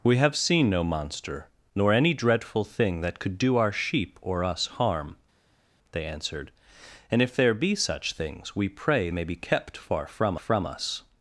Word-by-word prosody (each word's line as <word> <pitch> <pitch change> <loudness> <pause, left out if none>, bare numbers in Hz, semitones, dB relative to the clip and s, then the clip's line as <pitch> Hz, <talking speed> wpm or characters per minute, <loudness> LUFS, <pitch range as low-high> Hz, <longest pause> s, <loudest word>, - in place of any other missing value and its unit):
'We 120 +1 +6
have 150 +2 +5
seen 150 -4 +5
no 90 -3 +2
monster, 75 -3 -5 0.3
nor 100 +1 +4
any 155 +10 +6
dreadful 115 -4 +1
thing 105 -5 -1
that 85 0 -4
could 95 -1 -5
do 130 +3 +3
our 110 -3 +3
sheep - - -1
or 90 -1 -2
us 90 -2 0
harm,' - - -2 0.7
they 85 -1 -4
answered, 75 0 -7 0.6
'and 115 +2 +4
if 125 0 +1
there 125 -4 +5
be 175 - +1
such 205 0 0
things, - - -8
we 100 0 0
pray 90 -2 0
may 85 -1 -3
be 85 - -5
kept - - -2
far - - -4
from - - -1
from - - 0
us.' - - -4
105 Hz, 180 wpm, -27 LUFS, 90-125 Hz, 0.7 s, We